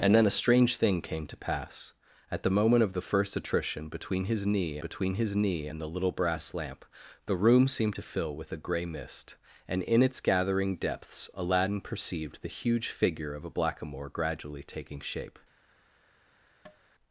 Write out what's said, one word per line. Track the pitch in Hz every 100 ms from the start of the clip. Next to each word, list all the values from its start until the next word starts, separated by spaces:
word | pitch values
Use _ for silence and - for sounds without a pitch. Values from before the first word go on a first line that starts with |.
And | 101
then | 110
a | 107
strange | - - 123 123 -
thing | 110 90
came | - 80 78
to | -
pass. | - 73 67 - - _ _ _ _
At | -
the | -
moment | 98 110 120
of | 104
the | 90
first | - 98 98 95
attrition | - 92 - - 78
between | - - 92
his | 95 113 101
knee | 104 85 73
between | - - 95
his | 95 110 101
knee | 101 85 73
and | 78
the | 78
little | 87 92
brass | 85 87 80 -
lamp | 87 73 - - - - - -
the | 90
room | 107 127 131
seemed | - 107
to | 101
fill | - 98 82 76
with | 78
a | 82
gray | 80 85
mist | 87 78 65 - - - _ - -
and | 92
in | - 113
its | 131 -
gathering | - 92 92 95 98 90
depths | 85 67 - - -
Aladdin | - 90 90 98 101
perceived | - 101 - 85 76 -
the | - -
huge | 117 117 -
figure | - 98 78 76
of | 73
a | 80
blackamoor | 87 80 - 78 69 71
gradually | - 80 80 76 73
taking | - 80 73 71
shape. | - 82 58 - _ _ _ _ _ _ _ _ _ _ _ _ - _ _ _ _